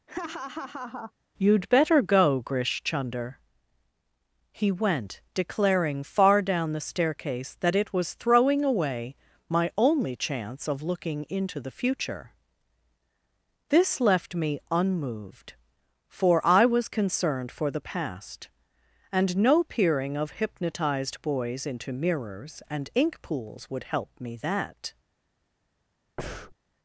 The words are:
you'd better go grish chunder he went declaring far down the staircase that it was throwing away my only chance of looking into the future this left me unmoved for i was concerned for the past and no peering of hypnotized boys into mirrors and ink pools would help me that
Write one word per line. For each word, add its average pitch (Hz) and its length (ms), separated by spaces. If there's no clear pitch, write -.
you'd 202 300
better 294 320
go 170 400
grish 127 420
chunder 123 560
he 202 180
went 175 500
declaring 180 680
far 202 380
down 175 320
the 151 80
staircase 147 800
that 175 140
it 208 180
was 180 220
throwing 262 500
away 139 520
my 170 300
only 226 400
chance 123 500
of 143 160
looking 156 420
into 190 360
the 127 100
future 127 600
this 349 320
left 196 340
me 156 260
unmoved 160 840
for 175 340
i 190 220
was 240 240
concerned 151 640
for 147 200
the 143 120
past - 680
and 190 240
no 269 260
peering 143 540
of 151 160
hypnotized 160 880
boys 131 460
into 127 260
mirrors 131 800
and 147 240
ink 302 260
pools 110 480
would 131 160
help 131 240
me 120 180
that 151 580